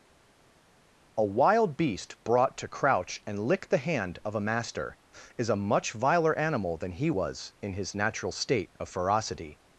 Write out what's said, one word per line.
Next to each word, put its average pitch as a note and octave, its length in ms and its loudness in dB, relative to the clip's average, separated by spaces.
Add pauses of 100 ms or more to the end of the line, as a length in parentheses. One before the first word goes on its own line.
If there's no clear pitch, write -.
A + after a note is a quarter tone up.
(1160)
A A2 80 4
wild D#3 520 4
beast B2+ 460 -2
brought B2 360 4
to G#2 100 -8
crouch - 580 0
and G#2 140 -4
lick C#3 280 -2
the E3 140 2
hand A2+ 420 -2
of G#2 120 -4
a G#2 40 0
master, G#2 560 -4 (400)
is A2+ 120 0
a G#2+ 80 4
much G#2 340 0
viler D#3 480 2
animal A2+ 380 -2
than F#2 160 -6
he C3+ 180 -2
was F2 520 -4
in G2+ 140 -6
his G2 200 -6
natural G#2 380 -2
state A2 440 -2
of - 120 -10
ferocity. F2+ 720 -2 (200)